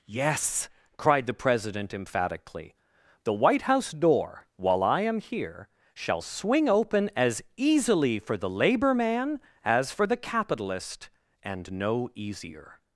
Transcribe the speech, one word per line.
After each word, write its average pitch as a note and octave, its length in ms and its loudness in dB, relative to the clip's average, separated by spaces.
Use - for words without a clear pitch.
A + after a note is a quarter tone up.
"'Yes,' - 600 -2
cried C#3 300 4
the B2 60 -2
President G#2 600 -2
emphatically. F2 800 -6
'The A2+ 100 0
White D3+ 300 4
House C4+ 280 0
door, C#3+ 640 2
while F#2 260 2
I B2 200 2
am A3+ 180 -2
here, G2 480 -8
shall E2+ 280 -4
swing C#4 460 0
open G#3 480 2
as B2 280 0
easily A3 640 2
for A2 180 -4
the F#2+ 140 -4
labor A3 460 2
man A#3+ 440 -2
as A#2+ 280 2
for - 160 0
the G3 100 0
capitalist - 920 -6
and F#2 280 -8
no A2 440 -2
easier.'" F#2 680 -12